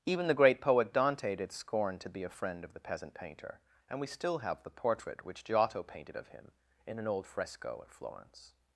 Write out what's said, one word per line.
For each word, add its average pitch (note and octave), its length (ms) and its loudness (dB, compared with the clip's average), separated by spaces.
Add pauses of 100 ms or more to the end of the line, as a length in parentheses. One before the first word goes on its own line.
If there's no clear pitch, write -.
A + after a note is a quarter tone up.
Even F3 220 2
the D#3 60 4
great C3+ 280 8
poet B2 320 4
Dante C3 420 2
did F#2+ 160 -4
scorn G2 480 -2
to F#2+ 100 -10
be F#2 140 -6
a F2+ 60 -6
friend F2 340 -6
of F2 100 -14
the - 60 -14
peasant D#2+ 340 -8
painter, - 460 -12 (300)
and C3+ 100 -6
we C#3+ 80 -6
still G3+ 320 -4
have F#2 240 -4
the - 80 -12
portrait - 520 -2
which F2+ 200 -12
Giotto A2 400 2
painted D2+ 320 -14
of - 140 -10
him - 220 -18 (360)
in A2 100 -6
an A2 100 -4
old G2 200 -2
fresco - 560 -6
at - 100 -20
Florence. - 600 -14 (220)